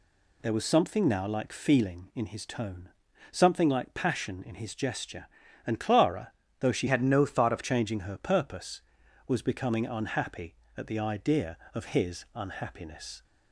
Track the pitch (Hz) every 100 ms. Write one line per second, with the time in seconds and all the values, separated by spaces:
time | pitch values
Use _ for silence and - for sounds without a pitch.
0 | _ _ _ _ 117 110 - 160 180 214
1 | 175 98 98 107 - - - 139 98 87
2 | 90 131 104 107 - - 107 90 87 _
3 | _ _ - - 180 170 160 127 - -
4 | 180 143 - 92 117 95 107 - 135 -
5 | - 90 - _ - - - 113 - 240
6 | 120 92 120 _ _ _ 131 117 127 127
7 | 131 139 143 - 117 113 - 123 107 110
8 | 92 95 - 190 - 90 - - _ _
9 | _ _ - 123 - 117 127 113 117 113
10 | 104 - 123 - 85 _ _ - - 107
11 | 107 104 - 151 82 82 - 117 - 143
12 | 90 87 - 117 95 - 110 - 82 76
13 | - - _ _ _